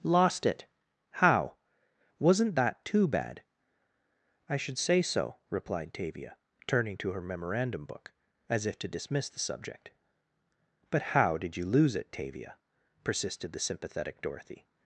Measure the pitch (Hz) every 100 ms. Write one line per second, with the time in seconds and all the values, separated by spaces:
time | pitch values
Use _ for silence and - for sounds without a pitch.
0 | 160 175 180 - 110 - - _ _ _
1 | _ - 175 113 69 _ _ _ _ _
2 | _ _ 151 185 226 147 120 - - 208
3 | 185 95 60 - _ _ _ _ _ _
4 | _ _ _ _ - 143 - 131 - 180
5 | 170 - 62 - _ 98 - 90 80 -
6 | 85 76 62 - _ _ - 127 110 95
7 | 95 95 90 87 85 110 127 90 73 -
8 | - _ _ _ _ 117 107 - 98 85
9 | - 143 - - - 65 - - - _
10 | _ _ _ _ _ _ _ _ _ 156
11 | - 143 98 80 85 82 90 123 156 98
12 | - - 67 65 60 - _ _ _ _
13 | - 104 98 - 85 - - 90 82 85
14 | 71 - 78 69 - - _ _